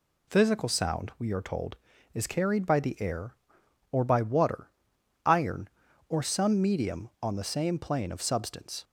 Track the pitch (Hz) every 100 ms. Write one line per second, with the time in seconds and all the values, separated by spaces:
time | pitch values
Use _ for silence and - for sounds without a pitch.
0 | _ _ _ 190 220 214 127 - 85 82
1 | 101 - 117 95 - 82 - - _ -
2 | _ 113 - - 190 208 180 147 131 -
3 | 98 85 107 _ _ _ _ _ _ 131
4 | 123 120 113 143 160 - - _ _ _
5 | _ _ - 170 117 92 104 _ _ _
6 | _ 160 - - 202 208 190 190 98 87
7 | 110 _ 113 98 98 147 165 170 - 143
8 | 92 87 - 107 110 - - - -